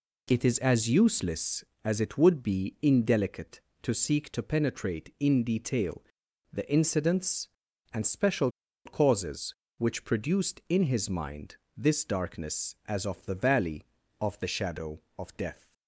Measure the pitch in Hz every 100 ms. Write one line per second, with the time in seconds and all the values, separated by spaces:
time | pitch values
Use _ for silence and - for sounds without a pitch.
0 | _ _ - 123 127 117 131 120 113 143
1 | 233 - 90 80 - - - _ 110 107
2 | 107 - 170 156 117 95 95 - 147 131
3 | 113 110 95 - 82 - _ _ - 113
4 | - 147 - - - 156 143 - 101 80
5 | - _ 143 135 117 110 - 127 87 -
6 | _ _ _ _ _ - - 147 156 156
7 | 156 185 - - - _ _ _ _ 113
8 | 107 - 202 - 135 - _ _ - -
9 | 143 117 87 71 - _ _ _ 117 -
10 | - 113 127 196 180 - _ 180 156 120
11 | 98 90 73 73 - - _ - 131 151
12 | - 95 87 - 78 - - - - 104
13 | 101 90 - 95 127 135 85 78 _ _
14 | _ _ 107 - 90 - 95 85 80 78
15 | _ - 92 - 87 - - _